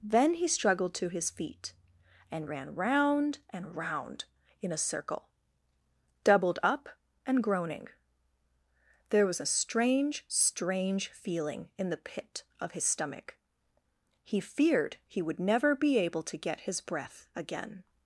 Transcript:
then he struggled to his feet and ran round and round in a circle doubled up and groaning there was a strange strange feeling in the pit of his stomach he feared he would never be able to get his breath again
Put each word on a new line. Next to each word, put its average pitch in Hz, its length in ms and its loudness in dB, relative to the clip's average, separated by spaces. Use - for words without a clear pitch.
then 247 320 4
he 339 120 0
struggled 185 480 2
to 180 140 -2
his 170 200 -4
feet - 440 -10
and 160 160 -6
ran 143 280 -8
round 285 640 2
and 175 260 -10
round 156 500 -6
in 185 100 -2
a 156 60 -2
circle - 520 -4
doubled 185 400 6
up 226 260 0
and 262 180 2
groaning 180 440 -2
there 208 160 6
was 180 140 -2
a - 60 -6
strange 262 840 0
strange 190 840 0
feeling 165 680 -4
in 185 120 -2
the 165 80 -2
pit - 460 -12
of - 120 -6
his 165 120 -6
stomach - 540 -4
he 208 160 0
feared 277 580 2
he - 140 -4
would 160 180 -4
never 240 360 4
be 277 220 2
able 170 260 0
to - 140 -10
get - 240 -6
his - 200 -6
breath - 540 -8
again 180 480 -10